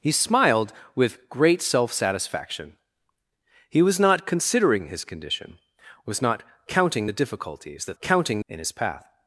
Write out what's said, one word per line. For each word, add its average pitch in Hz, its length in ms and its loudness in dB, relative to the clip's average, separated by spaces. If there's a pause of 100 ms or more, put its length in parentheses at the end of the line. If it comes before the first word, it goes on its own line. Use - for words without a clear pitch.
He 151 100 0
smiled 156 600 2 (220)
with - 340 0
great 165 320 2
self 123 320 0
satisfaction. - 840 -4 (920)
He 156 120 4
was 185 180 4
not 190 260 4
considering 165 640 2
his 82 180 -10
condition, 80 540 -10 (460)
was 107 160 -6
not 117 220 0 (240)
counting 160 400 0
the 104 80 -4
difficulties 78 720 -6
that 95 160 -12
counting 160 460 0
in - 120 -14
his 80 120 -6
path. 95 360 -6 (200)